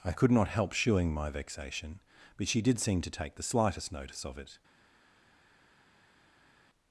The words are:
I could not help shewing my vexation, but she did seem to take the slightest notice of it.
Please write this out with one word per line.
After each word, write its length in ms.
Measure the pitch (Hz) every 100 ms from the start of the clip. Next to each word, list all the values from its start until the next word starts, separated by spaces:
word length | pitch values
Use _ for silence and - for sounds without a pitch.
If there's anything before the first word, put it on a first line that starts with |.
I 80 | 95
could 200 | - 127
not 160 | 120 98
help 260 | - 95
shewing 400 | - 123 98 85
my 160 | 76 76
vexation, 720 | 71 69 - 71 - 76 90 _ - - -
but 100 | -
she 140 | 117
did 180 | 110 120
seem 220 | - 92
to 80 | 85
take 260 | - 76
the 80 | -
slightest 480 | - 120 107 - -
notice 340 | 73 67 -
of 120 | - 65
it. 200 | 69 - _ _ _ _ _ _ _ _ _ _ _ _ _ _ _ _ _ _ _ _ _ _ _